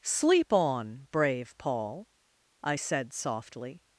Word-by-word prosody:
"Sleep 330 0 +4
on, 135 - +1
brave 135 -6 +1
Paul!" 135 - -4 0.6
I 145 0 0
said 135 -3 -2
softly. 125 +5 -7
135 Hz, 105 wpm, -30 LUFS, 120-160 Hz, 0.6 s, Sleep